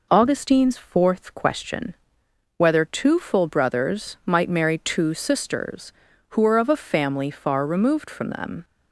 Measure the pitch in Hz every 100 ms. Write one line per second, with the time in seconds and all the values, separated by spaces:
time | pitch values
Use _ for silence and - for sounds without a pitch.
0 | _ 190 240 277 - 269 262 240 - 180
1 | 180 185 - - 147 - - - - -
2 | _ _ _ _ _ _ 170 160 160 -
3 | 277 339 - 202 165 151 127 123 143 208
4 | - - - 175 180 170 160 160 - -
5 | 160 160 - - - - - - - _
6 | _ _ _ - 214 226 233 302 - 160
7 | 139 139 139 - 151 135 143 180 233 302
8 | - - - - - 165 - _ _